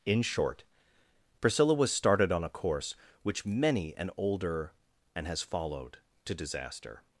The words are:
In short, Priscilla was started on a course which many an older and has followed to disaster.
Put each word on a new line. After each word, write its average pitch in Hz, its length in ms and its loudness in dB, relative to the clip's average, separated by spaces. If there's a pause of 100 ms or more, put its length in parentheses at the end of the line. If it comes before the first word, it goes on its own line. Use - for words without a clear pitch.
In 107 160 4
short, 71 420 -2 (760)
Priscilla 151 320 6
was 143 180 4
started 98 400 4
on 85 120 0
a 82 60 -6
course - 460 -4 (280)
which - 220 -4
many 104 520 0
an 90 200 -4
older 92 560 -2 (420)
and 80 120 -6
has 85 140 -4
followed 76 560 -6 (280)
to - 80 -4
disaster. 65 720 -10 (160)